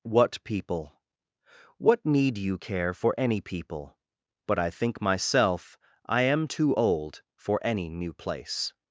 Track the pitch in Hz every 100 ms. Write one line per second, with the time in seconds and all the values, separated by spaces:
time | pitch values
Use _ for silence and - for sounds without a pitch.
0 | 117 113 123 - - 101 - 85 76 _
1 | _ _ _ _ _ - - _ - 233
2 | 156 143 135 107 98 92 - 95 87 90
3 | 117 - 127 107 - 90 - 78 71 _
4 | _ _ _ _ - 90 85 - 120 -
5 | 98 95 - 135 104 90 - - _ _
6 | - 117 127 147 156 - 151 117 113 82
7 | 76 - _ _ - 104 117 110 82 85
8 | 87 - 95 73 - - - _ _